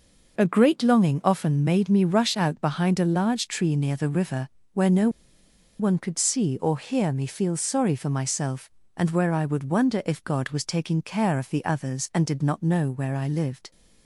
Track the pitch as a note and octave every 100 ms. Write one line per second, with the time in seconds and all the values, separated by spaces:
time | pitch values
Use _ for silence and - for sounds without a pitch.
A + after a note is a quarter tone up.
0 | _ _ _ - G3 G#3 C4 D#4+ A#3+ A#3+
1 | F3 C#3+ - F#3+ E3+ C#3+ D3 F3+ F#3+ G3+
2 | F3+ G#3 A#3 G#3+ E3 D#3 D#3 D3+ F3+ F#3
3 | E3+ E3+ G3+ A#3+ - - E3+ C#3+ C#3+ C#3
4 | D3+ D3+ F#3 C3 C3 - _ G3 F#3 F#3
5 | A3 - _ _ _ _ _ - G3+ F3+
6 | - E3 - C4+ F#3 C3 D#3+ D3+ - C4
7 | F3+ C3+ C3+ - F#3 E3+ - C4+ A#3 C#3
8 | D3 C#3 C3 - C#3+ C3 - - - -
9 | E3+ E3+ F3 D#3+ D3+ D3 C#3 F#3 C4 G#3+
10 | - D3+ - C#3+ C3 D3 - E3+ - D#3+
11 | - G3+ G#3+ C#3 C3 D3+ - D#3 C3 C3
12 | - F3 D#3 C#3+ D3 D3+ E3 F3 C#3+ B2+
13 | C3+ C3+ C3+ D3+ C#3+ C3 - _ _ _